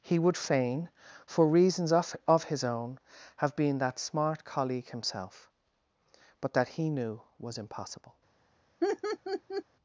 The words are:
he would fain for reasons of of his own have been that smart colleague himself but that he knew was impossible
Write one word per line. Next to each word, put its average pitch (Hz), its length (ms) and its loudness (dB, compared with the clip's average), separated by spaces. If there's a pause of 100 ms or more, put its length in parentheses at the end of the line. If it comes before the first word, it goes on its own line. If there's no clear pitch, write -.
he - 160 0
would 170 180 4
fain 135 540 0 (360)
for 165 220 4
reasons 170 460 4
of 170 220 2 (120)
of 160 180 6
his 139 180 -4
own 120 360 -4 (380)
have 147 180 -2
been 147 220 2
that 131 220 -2
smart 156 440 -4
colleague 127 460 -4
himself - 600 -10 (920)
but 139 120 -4
that 135 160 2
he 160 200 -4
knew 117 320 -4 (160)
was 117 220 -10
impossible - 560 -14 (1700)